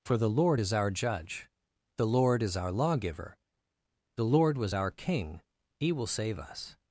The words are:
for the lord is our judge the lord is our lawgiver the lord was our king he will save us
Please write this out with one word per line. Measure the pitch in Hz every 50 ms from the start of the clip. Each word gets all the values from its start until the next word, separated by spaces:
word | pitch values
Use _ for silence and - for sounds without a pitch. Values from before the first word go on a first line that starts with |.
| _
for | - 127
the | 110 113 107
lord | 107 135 170 175 151
is | 117 104 95 110
our | 104 101 101
judge | 95 - 120 120 107 85 82 - - - - _ _ _ _ _ _ _ _ _ _
the | - 117
lord | 110 117 127 131 127 123 117
is | 113 98 90
our | 92 90 90
lawgiver | 90 107 143 165 165 127 95 87 80 - - - - _ _ _ _ _ _ _ _ _ _ _ _ _ _ _ _
the | - 113
lord | 113 131 156 165 156 147
was | 127 113 98 101
our | 98 95 95
king | - - - - 180 131 85 78 80 82 _ _ _ _ _ _ _ _
he | 147 170
will | 170 139 117
save | - - - 110 110 107 82
us | 76 - - - - - - _ _ _